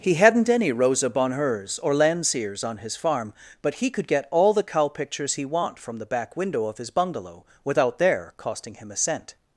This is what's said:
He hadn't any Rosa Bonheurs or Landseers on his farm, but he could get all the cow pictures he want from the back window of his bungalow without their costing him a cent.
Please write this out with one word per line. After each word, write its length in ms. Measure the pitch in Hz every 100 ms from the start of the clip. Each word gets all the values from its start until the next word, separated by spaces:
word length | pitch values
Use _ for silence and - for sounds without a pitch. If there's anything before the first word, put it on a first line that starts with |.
He 120 | 190
hadn't 340 | 156 214 233 233
any 220 | 240 185
Rosa 400 | 117 127 131 131
Bonheurs 640 | 131 131 131 147 107 98 -
or 160 | 160
Landseers 680 | 143 156 170 156 135 104 98
on 140 | 117 110
his 180 | 113
farm, 400 | - 165 139 107 - - -
but 140 | 147
he 160 | - 254
could 160 | 233 -
get 200 | 143 -
all 200 | 165 202
the 120 | 208
cow 240 | 185 160 147
pictures 480 | 151 139 - 143
he 100 | -
want 340 | 139 165 185 -
from 220 | - 113
the 80 | 107
back 300 | 120 113 -
window 300 | 196 143 107
of 120 | 107
his 120 | 117
bungalow 540 | - 180 123 90 87 _ _
without 340 | 139 143 123 -
their 340 | 180 117 85 -
costing 380 | 123 107 120
him 180 | 110 107
a 40 | 101
cent. 380 | - 143 - - _